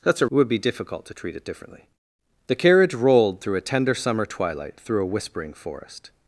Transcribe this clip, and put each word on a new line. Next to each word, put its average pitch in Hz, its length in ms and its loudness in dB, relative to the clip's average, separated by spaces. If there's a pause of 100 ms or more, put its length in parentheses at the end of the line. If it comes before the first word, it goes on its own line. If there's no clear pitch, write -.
'That's - 180 2
a. 135 80 2
It - 40 -4
would 135 140 4
be 113 100 0
difficult 101 480 -6
to - 80 -16
treat - 220 -10
it - 80 -14
differently.' - 400 -14 (600)
The 135 80 -2
carriage 180 400 4
rolled 117 460 4
through 98 160 -4
a 92 60 -2
tender 131 320 0
summer 110 320 -2
twilight, 78 520 -6
through 107 240 -2
a 92 100 -4
whispering 82 420 -8
forest. - 560 -14 (180)